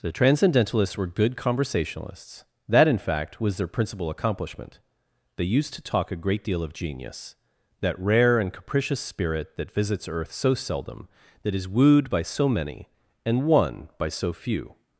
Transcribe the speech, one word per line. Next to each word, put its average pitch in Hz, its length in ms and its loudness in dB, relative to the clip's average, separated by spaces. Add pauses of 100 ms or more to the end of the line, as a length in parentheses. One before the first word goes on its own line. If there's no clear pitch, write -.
The 85 100 -4
Transcendentalists 131 840 4
were 98 80 0
good 107 320 0
conversationalists, - 1040 -4 (240)
that 127 200 6
in 135 100 2
fact 78 460 -4
was 104 160 0
their 92 100 -2
principal 95 420 -4
accomplishment. - 680 -6 (560)
They 92 220 0
used - 180 -2
to - 80 -14
talk - 300 -2
a 85 120 -6
great 98 200 0
deal 87 200 -2
of 78 120 -8
genius, 64 600 -10 (460)
that 90 180 -2
rare 117 400 4
and 95 140 -2
capricious - 480 -4
spirit 80 560 -4
that 78 140 -6
visits 104 360 -2
earth 82 280 -6
so 135 200 0
seldom, 67 540 -6 (360)
that 98 120 -2
is 92 140 -4
wooed 139 400 6
by 87 140 0
so - 260 -2
many, 73 400 -4 (360)
and 123 220 0
won 78 400 2 (100)
by 80 120 -2
so 85 240 -4
few. 87 420 -6 (240)